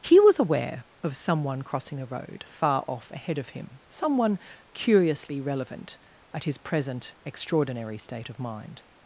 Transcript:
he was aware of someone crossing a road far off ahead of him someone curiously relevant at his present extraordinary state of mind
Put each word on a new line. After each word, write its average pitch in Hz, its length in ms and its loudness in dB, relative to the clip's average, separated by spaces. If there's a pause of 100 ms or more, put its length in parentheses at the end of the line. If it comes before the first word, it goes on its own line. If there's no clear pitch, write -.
he 349 180 10
was 415 200 10
aware 135 460 0 (180)
of 143 120 -4
someone 143 460 -2
crossing 139 380 -6
a 131 60 -8
road - 420 -10
far 139 400 0
off 123 240 -10
ahead 151 260 -6
of 135 120 -8
him - 300 -14 (100)
someone 240 500 0 (340)
curiously 165 640 2
relevant 135 580 -6 (360)
at 151 120 -8
his 143 120 -2
present 131 560 -6 (120)
extraordinary 123 720 -4
state 113 320 -10
of 117 100 -14
mind 113 420 -10 (240)